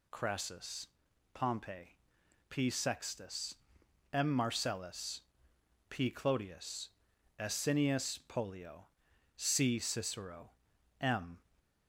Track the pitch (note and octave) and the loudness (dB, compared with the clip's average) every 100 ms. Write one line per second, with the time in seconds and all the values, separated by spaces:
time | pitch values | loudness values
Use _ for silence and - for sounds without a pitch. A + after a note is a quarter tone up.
0 | _ - A2 G2 - F2 - - - _ | _ -2 0 0 -4 -8 -8 -10 -10 _
1 | _ _ _ - B2+ A2+ - F#2 E2+ _ | _ _ _ 0 2 2 -4 -10 -12 _
2 | _ _ _ _ _ - B2+ - C3 A2 | _ _ _ _ _ 2 2 2 0 0
3 | - - F#2+ - - - _ - _ _ | -4 -8 -8 -6 -6 -10 _ -20 _ _
4 | _ C#3 D3 C3+ A#2 - B2 F#2+ F2+ - | _ 2 4 4 2 2 0 -2 -6 -8
5 | - - _ _ - _ _ _ _ - | -8 -8 _ _ -20 _ _ _ _ 0
6 | B2 - C#3 C3 G2 E2 - - - _ | 0 2 2 2 0 -10 -8 -8 -10 _
7 | _ _ _ - G#2 - - D3 C#3+ C3+ | _ _ _ -6 -2 0 2 4 4 4
8 | - - - - G#2 F#2 E2+ D#2 - _ | 0 -6 -4 -2 -2 -6 -12 -14 -18 _
9 | _ _ _ - - - C3 A#2 - A#2 | _ _ _ -2 2 4 4 4 0 -2
10 | - - F#2+ E2+ - _ _ _ _ _ | -4 -6 -8 -10 -16 _ _ _ _ _
11 | C3 A2+ E2+ E2+ _ _ _ _ | 2 2 0 -14 _ _ _ _